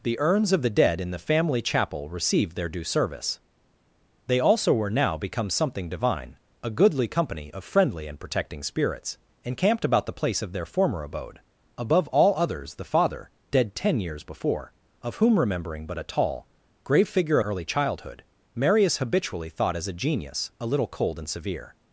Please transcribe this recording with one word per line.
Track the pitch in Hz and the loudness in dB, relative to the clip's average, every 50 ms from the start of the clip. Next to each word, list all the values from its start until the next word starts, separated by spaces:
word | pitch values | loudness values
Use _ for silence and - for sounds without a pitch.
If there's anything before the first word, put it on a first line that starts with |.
| - | -2
The | 120 117 - | -2 -2 0
urns | 143 160 190 214 220 180 | 2 2 2 2 2 2
of | 190 165 123 | 2 2 2
the | 120 | 2
dead | 104 160 143 92 85 85 | 4 4 4 4 2 0
in | 90 90 | -4 -4
the | 90 85 | -6 -6
family | - - 156 156 170 165 131 120 | -2 0 2 2 2 2 0 -2
chapel | 113 - - 135 104 - - 73 71 78 | -2 0 0 0 0 0 -2 -8 -6 -6
received | 87 87 - - - 165 107 82 85 | -6 -4 -2 0 2 2 2 0 -2
their | 95 87 82 | -4 -4 -4
due | 80 87 78 | -4 -6 -6
service. | - - 156 127 87 73 62 - - - - _ _ _ _ _ _ _ _ _ _ _ _ _ _ _ _ _ | -2 0 0 0 0 -4 -6 -6 -6 -8 -8 _ _ _ _ _ _ _ _ _ _ _ _ _ _ _ _ _
They | - 127 127 | 0 2 4
also | 127 170 220 220 - 185 139 | 6 4 4 4 4 2 2
were | 113 104 101 | 2 2 0
now | 104 131 143 101 80 | 2 2 2 2 0
become | 76 101 92 - 123 107 98 | -2 -4 -4 -2 -2 -2 -2
something | - - 160 135 - 101 90 82 | 0 -2 -2 -2 -2 -6 -6 -4
divine, | 87 82 113 127 95 71 64 60 - _ _ _ _ _ - | -4 -2 0 0 0 -2 -6 -12 -16 _ _ _ _ _ -8
a | 120 | -6
goodly | 107 113 185 208 160 135 123 | 2 4 4 4 6 2 -2
company | 107 - 170 160 - 90 78 76 76 - | 0 0 -2 -2 -2 -4 -8 -8 -10 -12
of | 98 - | -12 -12
friendly | - - 196 190 143 87 80 78 | 0 2 2 2 2 0 -4 -8
and | 76 73 71 | -8 -10 -10
protecting | - 73 - 98 85 _ 80 76 71 | -12 -2 -2 -2 -2 _ -8 -10 -10
spirits, | - _ 156 147 104 71 - _ - - _ _ _ _ _ _ | -6 _ 0 0 0 -2 -4 _ -12 -14 _ _ _ _ _ _
encamped | 123 127 - 175 202 233 220 - | -8 -4 2 2 2 2 2 2
about | 135 120 107 - | 2 2 2 2
the | - - | -2 -6
place | - - 131 104 - | -2 -2 -2 -2 -2
of | 110 92 92 | -4 -4 -4
their | 92 85 | -6 -6
former | - - 185 196 160 104 80 76 | -2 0 2 2 2 0 -2 -6
abode, | 73 73 76 65 55 - - _ _ _ _ _ _ _ | -6 -6 -8 -8 -8 -14 -18 _ _ _ _ _ _ _
above | - 123 110 156 180 160 | -8 0 4 4 2 2
all | - - 139 170 196 - | 2 4 6 6 6 4
others, | 151 170 139 90 73 69 71 - | 2 0 -2 -2 -6 -6 -12 -12
the | - - | -12 -8
father, | - - 160 175 139 76 58 53 - _ _ _ _ | 0 2 2 2 2 0 -6 -12 -16 _ _ _ _
dead | - 131 120 104 _ | 2 2 2 2 _
ten | - - 208 170 117 | -2 0 2 2 2
years | 92 85 78 76 - | 0 -2 -6 -8 -10
before, | - - - - 156 107 76 65 - _ _ _ _ _ _ - | -14 -12 -2 0 0 0 0 -4 -10 _ _ _ _ _ _ -8
of | 120 - | -8 0
whom, | - 214 240 226 185 | 2 4 4 6 4
remembering | 131 104 95 87 82 85 78 78 78 | 4 2 2 -2 -2 -4 -6 -6 -6
but | 78 82 80 | -6 -6 -6
a | 78 | -8
tall, | - - 156 123 82 67 62 - _ _ _ _ _ _ _ _ | -4 0 0 0 0 -2 -6 -10 _ _ _ _ _ _ _ _
grave | - 135 160 208 - | 2 4 4 4 4
figure | - 190 175 151 156 127 | 2 0 2 4 2 2
early | 101 104 101 92 82 | 2 2 -2 -4 -4
childhood, | - - 147 143 131 92 - - 69 60 - - _ _ _ _ _ _ | -2 -2 0 0 0 -2 -4 -8 -14 -14 -14 -20 _ _ _ _ _ _
Marius | 117 131 156 202 220 202 175 - | 0 2 2 4 4 4 2 2
habitually | - 135 117 110 - - - - 87 82 80 | -2 -2 0 0 -2 -2 -2 -6 -6 -8 -8
thought | - - 113 92 85 | -2 0 0 0 0
as | 85 85 | -2 -4
a | 98 87 | -6 -6
genius | 87 113 151 160 107 73 67 - - - - _ _ | -4 -2 -2 -2 -2 -4 -6 -8 -8 -8 -8 _ _
a | 120 | -4
little | 117 135 143 117 | -2 0 -2 -2
cold | - - - 113 90 78 80 | -4 -2 -2 -2 -2 -2 -4
and | 80 - | -8 -8
severe. | - 85 78 101 90 67 58 - _ _ _ _ | -8 -6 -4 -6 -6 -6 -8 -14 _ _ _ _